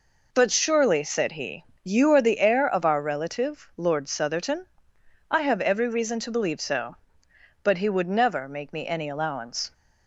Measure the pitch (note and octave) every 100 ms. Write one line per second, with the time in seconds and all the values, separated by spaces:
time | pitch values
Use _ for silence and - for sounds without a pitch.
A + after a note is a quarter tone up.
0 | _ _ _ - B3 - - D#4 C4 D#3
1 | D3 - B2+ D#3 A2+ D#2 _ _ F#3 G#3+
2 | D4 D4 A#3 - G#3 B3 C#4+ F#3 E3 D3
3 | D3 D3 E3 - C4+ D4+ - - E3+ D3+
4 | C#3 - D3+ D#3+ A3 D#4+ F#4 _ _ _
5 | - _ _ D#4+ C#4+ G#3 F3 G3+ A#3+ A3+
6 | A3 A#3 A#3 A#3 F#3+ D3 - C3+ A#2+ -
7 | _ _ _ _ - _ G3+ F3+ G#3 F#3
8 | F3 G3+ A#3+ D3+ C3+ C#3+ C#3+ D#3+ - E3
9 | D3 C#3+ D#3 C3+ A#2 - - _ _ _